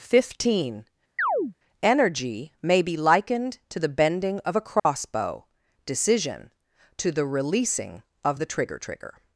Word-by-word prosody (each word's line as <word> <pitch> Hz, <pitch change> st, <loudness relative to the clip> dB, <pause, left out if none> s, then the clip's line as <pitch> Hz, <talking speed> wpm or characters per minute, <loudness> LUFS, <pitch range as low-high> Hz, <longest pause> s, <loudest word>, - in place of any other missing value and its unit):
Fifteen, 200 Hz, -, +2 dB, 1.0 s
Energy 155 Hz, -, +2 dB
may 180 Hz, +3 st, +5 dB
be 175 Hz, -2 st, -1 dB
likened 210 Hz, +11 st, +3 dB
to 195 Hz, -, -7 dB
the 160 Hz, -4 st, -1 dB
bending 180 Hz, +7 st, +1 dB
of 180 Hz, -, -4 dB
a 220 Hz, -, +3 dB
crossbow; 150 Hz, -, -1 dB, 0.4 s
decision, 210 Hz, -, 0 dB, 0.5 s
to 180 Hz, -4 st, -1 dB
the 150 Hz, -2 st, 0 dB
releasing 145 Hz, -, -1 dB, 0.2 s
of 145 Hz, +1 st, 0 dB
the 160 Hz, +2 st, -4 dB
trigger -, -, -4 dB
trigger. -, -, -12 dB
175 Hz, 120 wpm, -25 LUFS, 145-215 Hz, 1.0 s, may